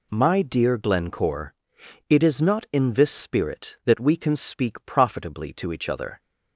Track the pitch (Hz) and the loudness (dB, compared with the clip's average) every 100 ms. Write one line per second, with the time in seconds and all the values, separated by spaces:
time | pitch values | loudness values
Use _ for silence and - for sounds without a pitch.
0 | _ 107 143 190 143 127 120 120 104 92 | _ 0 2 2 0 2 2 2 0 0
1 | 85 - 85 73 73 _ _ _ - - | -2 -2 -2 -2 -10 _ _ _ -20 -20
2 | _ 147 160 143 165 214 - 143 131 110 | _ 4 4 2 0 0 -2 0 0 2
3 | 147 - - 117 76 65 - - - 113 | 2 0 -4 -2 -2 -6 -12 -6 0 2
4 | 131 165 156 147 - - 123 - - - | 2 0 0 0 -2 -2 -6 -6 -4 2
5 | 127 - 85 73 73 - 90 82 - 67 | 2 0 -12 -10 -10 -8 -8 -6 -6 -6
6 | - - _ _ _ | -8 -12 _ _ _